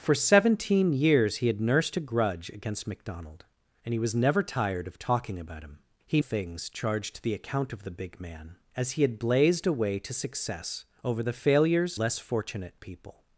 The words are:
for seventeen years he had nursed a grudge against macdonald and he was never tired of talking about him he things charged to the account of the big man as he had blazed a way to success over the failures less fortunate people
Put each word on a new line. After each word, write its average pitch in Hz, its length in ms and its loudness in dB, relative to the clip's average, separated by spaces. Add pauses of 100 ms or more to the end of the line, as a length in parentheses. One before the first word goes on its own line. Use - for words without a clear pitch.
for 151 140 2
seventeen 202 760 4
years 135 440 4
he 123 100 0
had 107 140 0
nursed 131 340 2
a 185 40 0
grudge 113 500 -2
against 104 380 -8
macdonald 85 580 -10 (400)
and 117 80 -4
he 113 60 0
was 113 160 -2
never 139 260 4
tired 95 460 -4
of 90 100 -14
talking 117 400 -2
about 80 260 -12
him 73 140 -18 (300)
he 156 140 2
things 87 480 -6
charged 107 480 -4
to - 60 -18
the 113 100 -2
account 131 400 -4
of 101 100 -14
the 95 80 -8
big 90 300 -12
man 82 340 -12 (220)
as 127 160 -4
he 151 80 -2
had 120 180 2
blazed 143 480 4
a 175 60 2
way 101 260 0
to - 140 -10
success - 720 -8 (180)
over 117 200 -2
the 117 100 -2
failures 165 680 4
less 113 180 0
fortunate 101 640 -6
people - 440 -16 (140)